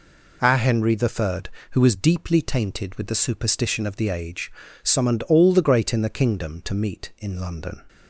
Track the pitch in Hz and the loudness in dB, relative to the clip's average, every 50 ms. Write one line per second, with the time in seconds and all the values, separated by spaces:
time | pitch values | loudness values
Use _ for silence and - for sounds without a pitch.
0 | _ - _ _ _ _ _ - 127 123 131 127 113 131 117 113 110 113 113 104 | _ -20 _ _ _ _ _ 0 2 2 4 4 2 2 2 2 2 2 2 2
1 | 117 120 - - 110 98 90 92 - - - - - - - 131 123 127 104 92 | 0 -2 0 -2 -2 -2 -2 -4 -8 -10 -14 -14 -16 -2 2 4 4 4 4 4
2 | - 156 175 165 _ - 165 165 - - - 127 110 98 - - 104 90 - - | 2 0 0 0 _ 0 0 0 0 0 -2 -2 -2 -2 -4 -6 -8 -8 -6 -8
3 | 110 104 117 - - - 110 _ - 110 - - 120 - - - 107 104 98 - | -6 -4 -4 -4 -2 -4 -4 _ -2 -4 -2 -2 -2 -2 -2 -2 -4 -4 -2 -2
4 | 113 104 90 85 85 85 87 - - - - - - - - - _ - - 135 | -2 -2 -2 -4 -6 -8 -10 -10 -12 -12 -14 -20 -20 -20 -20 -8 _ -2 0 2
5 | 123 123 120 110 - - 160 160 175 190 185 180 165 - 127 120 - - - 113 | 2 2 0 0 2 4 6 6 6 6 4 4 4 4 2 2 2 0 -2 -2
6 | 110 107 - - 139 120 107 90 85 76 78 85 - - 98 101 107 104 - _ | -2 -2 -2 0 0 0 0 -2 -4 -8 -10 -10 -6 -4 -4 -2 -2 -4 -6 _
7 | - - - _ 104 101 92 90 90 90 87 80 - - - - - - _ _ | -14 -16 -14 _ -10 -8 -6 -6 -6 -8 -8 -8 -8 -10 -10 -12 -18 -20 _ _
8 | _ | _